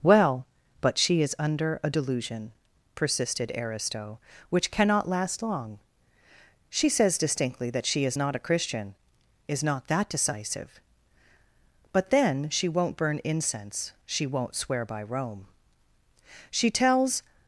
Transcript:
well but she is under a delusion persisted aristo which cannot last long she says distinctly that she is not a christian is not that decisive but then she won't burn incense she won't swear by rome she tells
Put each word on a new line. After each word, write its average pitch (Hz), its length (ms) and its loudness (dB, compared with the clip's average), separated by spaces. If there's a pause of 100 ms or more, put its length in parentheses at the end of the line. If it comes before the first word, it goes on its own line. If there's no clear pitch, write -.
well 156 440 6 (320)
but - 180 2
she 170 240 4
is 143 160 0
under 156 460 -2
a 151 80 0
delusion 120 600 -4 (420)
persisted 127 580 -2
aristo 110 680 -6 (300)
which - 220 0
cannot 208 360 4
last 185 360 -2
long 127 340 -6 (960)
she - 180 2
says 202 300 4
distinctly 127 500 -2
that 120 160 -4
she 143 200 0
is 127 120 -2
not 143 200 -2
a - 100 -8
christian 110 500 -2 (540)
is 143 120 -2
not 147 260 -2
that 180 220 0
decisive - 680 -4 (1120)
but 185 200 2
then 156 400 4
she - 180 0
won't 175 280 -2
burn 151 280 0
incense 151 680 -4 (120)
she - 220 -4
won't 131 280 -4
swear 120 300 -4
by 107 180 -8
rome 107 460 -6 (1000)
she - 220 2
tells 254 520 4 (240)